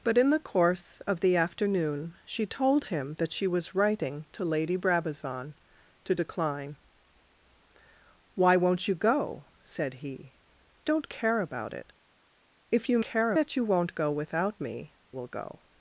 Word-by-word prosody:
But 230 -1 +2
in 255 +3 +7
the 310 - +4
course 180 - +1
of 200 -4 -1
the 185 0 +4
afternoon 170 -3 0
she 220 -3 -3
told 270 +5 +2
him 150 -6 -4
that 165 0 -2
she 195 - -2
was 180 -1 -1
writing 195 -8 +1
to - - -5
Lady 160 +1 0
Brabazon 150 -7 -1 0.5
to 185 - +2
decline. 150 -4 -3 1.6
"Why 185 0 +6
won't 180 +2 +3
you 195 - +2
go?" 230 - +1 0.2
said 140 -6 -5
he. 135 0 -11 0.5
"don't 305 -1 0
care 225 -1 +1
about 170 - -6
it." - - -12 0.8
"If 235 0 +2
you 240 -1 +5
care 225 0 +1
that 305 -3 +1
you 250 - +2
won't 175 -5 +2
go 155 -2 0
without 160 +7 -2
me, 150 - -8 0.2
will 125 -1 -9
go." - - -10
180 Hz, 150 wpm, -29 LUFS, 155-215 Hz, 1.6 s, in